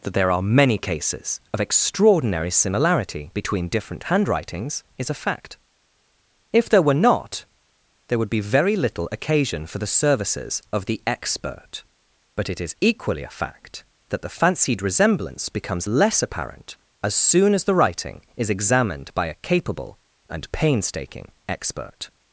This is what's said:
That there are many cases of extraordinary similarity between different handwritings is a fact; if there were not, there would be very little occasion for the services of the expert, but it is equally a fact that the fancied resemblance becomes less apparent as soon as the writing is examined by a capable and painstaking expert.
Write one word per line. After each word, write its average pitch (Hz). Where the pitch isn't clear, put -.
That 92
there 92
are 90
many 117
cases -
of 104
extraordinary 113
similarity 98
between 92
different -
handwritings 120
is 131
a 143
fact; -
if 226
there 196
were 143
not, 196
there 123
would 110
be 120
very 208
little 120
occasion 123
for -
the -
services 104
of 101
the 113
expert, -
but -
it 92
is 85
equally 175
a 64
fact -
that -
the -
fancied 156
resemblance 101
becomes 92
less 151
apparent -
as 104
soon 196
as 190
the 196
writing 90
is 110
examined 104
by 87
a 78
capable 80
and 80
painstaking 98
expert. -